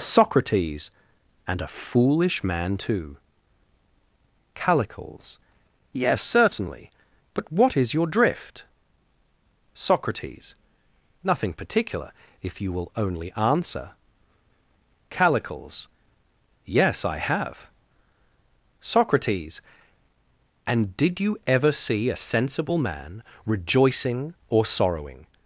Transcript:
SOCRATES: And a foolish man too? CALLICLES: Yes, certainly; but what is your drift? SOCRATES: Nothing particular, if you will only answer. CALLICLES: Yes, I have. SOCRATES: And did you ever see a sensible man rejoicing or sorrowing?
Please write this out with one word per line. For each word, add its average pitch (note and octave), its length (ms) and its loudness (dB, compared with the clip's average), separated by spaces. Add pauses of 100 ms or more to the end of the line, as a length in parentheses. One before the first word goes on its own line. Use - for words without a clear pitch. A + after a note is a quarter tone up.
SOCRATES: F2+ 880 2 (580)
And F#2 140 -2
a D#2 60 -6
foolish D3 760 2
man F2+ 320 -2
too? E2+ 420 -4 (1400)
CALLICLES: - 840 -2 (540)
Yes, B2+ 300 2
certainly; G2+ 680 2 (440)
but - 180 -6
what A#3 240 4
is B2+ 160 0
your E3 140 0
drift? - 560 0 (1120)
SOCRATES: - 800 -2 (680)
Nothing D#3 300 -2
particular, - 600 -6 (280)
if - 180 -8
you F#2+ 120 -4
will F2 260 -6
only F2 360 -4
answer. A#2+ 580 -2 (1200)
CALLICLES: G#2+ 760 0 (760)
Yes, C3+ 400 0
I D#2 140 -2
have. - 480 -4 (1120)
SOCRATES: - 800 0 (1040)
And A2+ 300 0
did F3+ 240 0
you G#3 260 -2
ever C3 280 4
see A#2 360 -2
a F#2+ 80 -4
sensible D3+ 640 0
man E2+ 440 -6 (240)
rejoicing B2+ 880 2 (160)
or A2 160 4
sorrowing? D2 600 -2 (180)